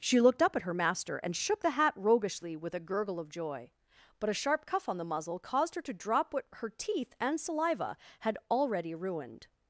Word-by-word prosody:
She 250 - +6
looked 250 +4 +8
up 350 0 +6
at 260 - 0
her 180 - -3
master 170 0 +1
and 175 0 -4
shook 415 - +1
the 335 - +3
hat 305 0 +5
roguishly 195 -6 +2
with 170 +2 -7
a 180 - -4
gurgle 195 +2 -2
of 165 -2 -7
joy; 150 -6 -7 0.5
but 215 - 0
a - - +1
sharp 300 +7 +1
cuff 375 +5 -2
on - - -1
the 170 - -5
muzzle 165 +2 -4
caused 285 - 0
her 345 - -5
to 270 - -6
drop 225 - +1
what 275 - -2
her 230 -2 -6
teeth 355 - -4
and 275 +7 +1
saliva 320 +1 -1 0.2
had 220 -3 -1
already 205 -10 +1
ruined. 160 -10 -7
210 Hz, 215 wpm, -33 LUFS, -, 0.5 s, looked